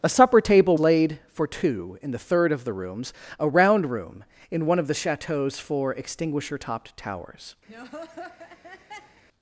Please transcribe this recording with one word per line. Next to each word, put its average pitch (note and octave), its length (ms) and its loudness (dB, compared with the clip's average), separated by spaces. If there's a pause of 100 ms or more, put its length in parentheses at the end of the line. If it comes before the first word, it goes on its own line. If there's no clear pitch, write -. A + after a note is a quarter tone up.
A E3 60 0
supper B3+ 320 6
table F#3 380 6
laid D#3+ 420 2 (120)
for D#3 160 -4
two, F#2+ 560 -4
in C#3+ 80 -8
the A#2 80 -6
third E3+ 320 0
of B2+ 140 -4
the A#2+ 80 -4
rooms; F#2+ 420 -8 (240)
a D3+ 100 0
round F3+ 400 4
room, G2+ 340 -8 (280)
in E3 160 -2
one F3 100 2
of D#3+ 100 -2
the D3+ 60 -2
chateau's C#3+ 680 -4
four C#3 360 -4
extinguisher D3 640 -8
topped - 380 -10
towers. - 580 -12 (1900)